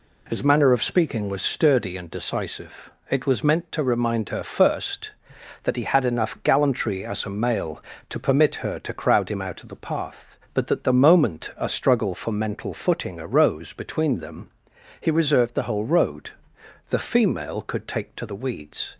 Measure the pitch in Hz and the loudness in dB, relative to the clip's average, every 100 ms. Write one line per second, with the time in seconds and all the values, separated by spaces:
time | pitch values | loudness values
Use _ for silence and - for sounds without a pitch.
0 | _ _ - 95 139 147 139 123 - 185 | _ _ -8 -2 2 4 4 4 2 0
1 | 160 117 101 98 - - 156 131 101 90 | 0 -2 -4 -4 -4 2 4 4 0 -8
2 | 87 90 - 117 95 - 85 - - _ | -8 -8 -4 -4 -4 -8 -14 -16 -20 _
3 | _ 139 139 117 147 165 - - 131 120 | _ -2 0 0 2 0 -2 -2 0 0
4 | 120 117 104 107 - - 185 87 - - | 0 0 -2 -6 -6 4 4 4 -6 -10
5 | - _ _ - - - - 123 107 135 | -12 _ _ -20 -20 -6 -4 -2 0 2
6 | 127 120 107 - - 143 143 123 117 95 | 2 0 -2 0 2 4 4 0 -2 -4
7 | 110 104 113 101 120 110 82 78 - - | -4 -6 -6 -2 0 0 -2 -8 -14 -20
8 | _ - - 135 151 - 110 82 - - | _ -2 2 4 2 2 -6 -4 -6 -2
9 | - 110 95 101 95 87 - - - 147 | 2 2 2 -4 -4 -8 -12 -14 -8 -6
10 | 85 - - _ _ - 127 135 131 127 | -6 -12 -20 _ _ -4 0 0 2 6
11 | 139 180 123 80 - - 117 - - 123 | 8 6 4 -2 -14 -6 -4 0 2 2
12 | 104 87 - 104 107 98 101 87 - 175 | 0 -4 -4 -2 -2 -4 -8 -2 0 0
13 | 104 85 82 135 139 80 - - 107 - | -2 -8 0 2 2 0 -10 -10 -6 -2
14 | 156 104 78 82 101 _ _ _ - - | 0 0 -4 -12 -14 _ _ _ -20 -4
15 | - 156 147 139 120 - 120 104 113 170 | 0 0 2 2 2 -2 -2 -2 2 2
16 | 104 73 - - _ _ - - _ - | 2 -2 -14 -18 _ _ -20 -20 _ -4
17 | - 240 208 90 76 98 - 110 - 113 | 2 2 2 0 -4 -6 -4 -6 -4 -6
18 | - - 107 104 131 90 76 - - | -6 -10 -8 -4 -4 -6 -10 -10 -10